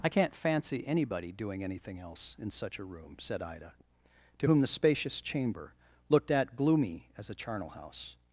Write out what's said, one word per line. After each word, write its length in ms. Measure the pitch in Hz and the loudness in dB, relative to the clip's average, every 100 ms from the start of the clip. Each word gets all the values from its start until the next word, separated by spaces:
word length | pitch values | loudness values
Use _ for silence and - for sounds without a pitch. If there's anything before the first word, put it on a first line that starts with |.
'I 60 | 160 | 4
can't 280 | 202 185 | 4 2
fancy 520 | - 165 156 - 131 135 | 2 0 0 0 -4 0
anybody 460 | 165 135 92 85 | 2 2 -2 -6
doing 300 | 95 104 98 | -6 -6 -4
anything 360 | 95 92 - 90 | -4 -6 -8 -10
else 380 | 87 82 - - | -10 -10 -12 -8
in 120 | 107 | -8
such 280 | - 104 - | -6 -8 -8
a 60 | |
room,' 320 | 95 85 80 71 | -12 -12 -14 -12
said 240 | - 104 | -6 -4
Ida, 300 | 85 82 82 _ _ _ _ _ _ _ | -4 -10 -14 _ _ _ _ _ _ _
to 80 | |
whom 160 | 147 156 | 4 6
the 80 | 135 | 4
spacious 540 | - 160 143 135 - | 4 4 4 -2 -6
chamber 520 | - 147 123 80 76 _ _ _ _ | -4 -2 -2 -4 -10 _ _ _ _
looked 200 | 147 - | 4 6
at 280 | 143 131 120 | 2 2 0
gloomy 540 | 143 160 110 82 - - | 4 4 2 -4 -12 -14
as 140 | 104 | -12
a 60 | 104 | -10
charnel 340 | - 107 80 | -6 -6 -6
house. 460 | 78 73 - - - _ | -10 -14 -14 -16 -18 _